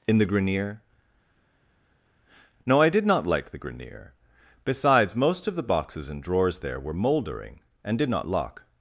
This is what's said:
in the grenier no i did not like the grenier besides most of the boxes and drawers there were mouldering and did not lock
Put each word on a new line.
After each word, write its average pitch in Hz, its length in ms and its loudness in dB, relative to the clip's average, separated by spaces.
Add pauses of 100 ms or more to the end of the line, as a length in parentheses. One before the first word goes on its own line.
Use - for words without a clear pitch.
in 110 100 4
the 107 80 6
grenier 98 560 -2 (1800)
no 135 160 4
i 160 80 6
did 208 180 2
not 160 200 2
like 78 240 0
the 71 80 -12
grenier 62 560 -12 (500)
besides 127 500 4
most 151 320 0
of 196 80 -4
the 165 80 -4
boxes 80 460 -2
and 73 140 -10
drawers 90 360 0
there 67 220 -8
were 76 120 -8
mouldering 90 680 -4 (240)
and 113 120 -2
did 139 120 0
not 92 180 -2
lock 78 380 -4 (160)